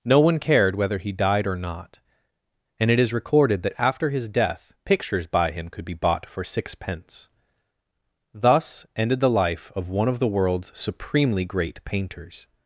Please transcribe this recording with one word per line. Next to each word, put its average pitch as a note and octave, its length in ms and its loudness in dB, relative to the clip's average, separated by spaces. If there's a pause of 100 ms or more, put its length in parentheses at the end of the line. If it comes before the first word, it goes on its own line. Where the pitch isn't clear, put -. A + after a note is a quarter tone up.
No B2+ 160 6
one D#3+ 200 4
cared G#2+ 360 2
whether G2 220 0
he G2+ 140 -6
died G2 340 0
or F#2+ 100 -2
not, F2 440 -10 (800)
and A2 100 2
it A#2 100 4
is A#2 140 2
recorded A#2 480 2
that G2 180 -4
after C3 300 0
his C3 200 -4
death G#2 440 -2 (100)
pictures G2+ 440 -2
by E2+ 240 0
him E2+ 180 -10
could F#2 160 -12
be F2+ 80 -8
bought E2+ 320 0
for - 180 -10
sixpence. - 880 -8 (1040)
Thus B2 600 2
ended A#2 240 0
the B2+ 120 4
life F2 420 0
of F2+ 160 -6
one G2 180 0
of B2+ 120 -2
the B2+ 80 0
world's F#2 480 0
supremely A2 680 -2
great F2 380 -4
painters. F2+ 640 -8 (200)